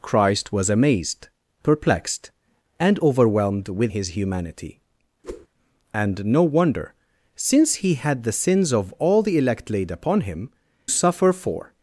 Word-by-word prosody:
Christ 100 Hz, -3 st, +1 dB
was 100 Hz, -1 st, 0 dB
amazed, 110 Hz, -, +1 dB, 0.3 s
perplexed, 150 Hz, 0 st, 0 dB, 0.5 s
and 190 Hz, +3 st, +3 dB
overwhelmed 105 Hz, -, +2 dB
with 105 Hz, +3 st, -2 dB
His 100 Hz, -4 st, -5 dB
humanity. 90 Hz, -3 st, -7 dB, 1.1 s
And 100 Hz, -2 st, -3 dB
no 135 Hz, +11 st, +3 dB
wonder, 170 Hz, +1 st, +1 dB, 0.4 s
since 305 Hz, +3 st, +3 dB
He 185 Hz, -3 st, 0 dB
had 140 Hz, -3 st, -3 dB
the 110 Hz, -2 st, -3 dB
sins 185 Hz, -, +2 dB
of 100 Hz, -4 st, -1 dB
all 200 Hz, +8 st, +3 dB
the 210 Hz, -6 st, 0 dB
elect 120 Hz, -7 st, -1 dB
laid 95 Hz, -4 st, -4 dB
upon 85 Hz, -, -1 dB
Him, -, -, -10 dB, 0.4 s
suffer 175 Hz, +1 st, +3 dB
for." 185 Hz, -, -8 dB
120 Hz, 130 wpm, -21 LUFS, -, 1.1 s, and